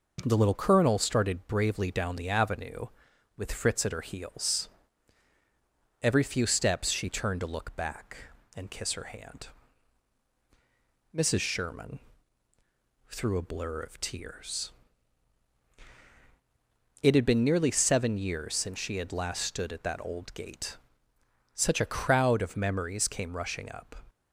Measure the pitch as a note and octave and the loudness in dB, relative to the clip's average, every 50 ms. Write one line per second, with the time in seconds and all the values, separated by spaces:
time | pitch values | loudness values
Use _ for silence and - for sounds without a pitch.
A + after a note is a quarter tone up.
0 | _ _ _ - - B2 A2+ G#2+ A2 G2+ F#2+ - - - G3 F#3+ F3 C3 G#2+ G2 | _ _ _ -6 2 4 6 6 6 6 4 2 4 6 8 8 8 6 6 4
1 | - - - A#2 G2+ G2+ F2+ F2 - - G#2+ G#2 G#2+ G#2+ G#2 - G2+ F#2 - F#2+ | 2 2 2 2 2 2 0 -4 -4 -2 0 2 2 2 2 0 -2 -2 0 -2
2 | F2 F2 F2 F2 F2 F2+ G2+ A2 A2 G#2 G2 F2+ F#2 - - - - - - _ | -2 -2 -4 -4 -4 0 2 2 2 2 0 -6 -6 -10 -8 -10 -10 -10 -12 _
3 | - _ _ _ _ _ _ - G#2 - - - - A#2 - - - G#2 F2 E2 | -20 _ _ _ _ _ _ -8 -6 -6 -6 2 2 2 2 2 -2 -2 -4 -4
4 | - - - F#2 F2 - _ - - - - - - - _ _ _ _ _ _ | -8 -10 -10 -10 -10 -12 _ -6 -2 -2 -2 -2 -4 -8 _ _ _ _ _ _
5 | _ _ _ _ _ _ _ _ _ _ _ _ _ _ _ _ _ _ _ _ | _ _ _ _ _ _ _ _ _ _ _ _ _ _ _ _ _ _ _ _
6 | - A#2+ A2+ C#3+ C#3 - - B2+ A#2 G#2+ - - - G#2+ F2+ - - - - - | 0 4 4 4 2 4 2 0 2 2 2 2 4 2 2 2 0 -2 -2 -2
7 | - F2+ - - - G#2 F#2+ F2+ F2+ E2 E2 E2 - - - - E2 D#2 - - | -4 -4 -4 -2 -2 -2 0 -2 -2 -4 -4 -6 -8 -8 -6 -4 -6 -6 -6 -8
8 | - _ - - - - - - _ _ - G2 F#2+ G2+ - - G#2 - - - | -16 _ -18 -18 -18 -20 -20 -20 _ _ -12 -12 -12 -10 -10 -8 -6 -6 -6 -6
9 | - - - - - - - - - - - - _ _ _ _ _ _ _ _ | -8 -12 -14 -14 -16 -16 -16 -18 -18 -18 -20 -20 _ _ _ _ _ _ _ _
10 | _ _ _ _ _ _ _ _ _ _ _ _ _ _ _ _ _ _ _ _ | _ _ _ _ _ _ _ _ _ _ _ _ _ _ _ _ _ _ _ _
11 | _ _ - D#3 D#3+ - - F#2+ - - - - F2+ E2 A#1 A#1+ G#1+ - - C#3 | _ _ -2 0 2 2 2 2 0 0 -2 -2 -4 -6 -6 -10 -12 -12 -12 -14
12 | - - - _ _ _ _ _ _ _ _ _ _ _ _ _ _ _ _ _ | -14 -20 -20 _ _ _ _ _ _ _ _ _ _ _ _ _ _ _ _ _
13 | _ _ - - - A2+ G2 F2+ F2 - E2+ E2+ E2+ E2 D#2+ D#2 E2 - - - | _ _ -10 -2 0 0 0 0 -2 -4 -6 -6 -4 -4 -4 -6 -8 -10 -10 -10
14 | - - - E2+ F#2 - - - - - - - - - - _ _ _ _ _ | -8 -8 -8 -10 -12 -14 -16 -14 -12 -8 -6 -6 -6 -8 -12 _ _ _ _ _
15 | _ _ _ _ _ _ _ _ _ _ _ _ _ _ _ - - - - - | _ _ _ _ _ _ _ _ _ _ _ _ _ _ _ -20 -20 -20 -20 -20
16 | - - - - - - _ _ _ _ _ _ _ _ _ _ _ _ _ - | -20 -20 -20 -20 -20 -20 _ _ _ _ _ _ _ _ _ _ _ _ _ 4
17 | - C#3+ C3+ C#3+ A#2+ B2 A#2+ A#2 A#2 C3+ E3 F3 D#3+ C3+ - - - - C#3 B2+ | 4 6 6 6 6 6 4 4 4 4 4 4 2 2 2 2 2 4 4 4
18 | B2 A#2 G#2+ G2 G2 F#2+ E2+ D#2 D#2 - - - - G2+ F#2 - - - G#2 F#2+ | 4 2 0 0 -2 -2 -2 -4 -4 -4 -4 -4 -4 -4 -6 -8 -6 -4 -4 -4
19 | F2 F2 F2 F2 F2+ F2 F2+ - - - - - F2+ E2 E2 - - E2+ E2+ - | -4 -4 -4 -4 -2 -2 -4 -4 -6 -4 -4 -4 -4 -4 -6 -6 -4 -6 -4 -4
20 | - E2+ F2 F2 F2+ - - - F#2 - - - - - - - _ _ _ _ | -6 -8 -8 -8 -10 -12 -12 -12 -12 -12 -10 -10 -10 -12 -12 -16 _ _ _ _
21 | _ _ _ _ _ _ _ _ _ _ _ - - - D#3+ - A#2 - - - | _ _ _ _ _ _ _ _ _ _ _ 0 0 2 2 2 0 -2 -2 -4
22 | - - C3+ C3 C3 B2+ A#2+ G#2+ G2+ F2+ - G#2 G2+ G2 G2 F#2+ F2 E2+ F#2+ G#2 | 2 4 4 6 6 4 4 4 0 -2 -2 -2 0 0 0 -2 -4 -4 -2 -2
23 | - - - - F#2+ E2+ F2+ F2 E2+ - - - G2+ G#2 - - - - - - | -2 -2 -2 -4 -8 -6 -6 -6 -6 -6 -6 -8 -10 -12 -12 -14 -14 -14 -16 -16
24 | - - _ _ _ _ | -16 -18 _ _ _ _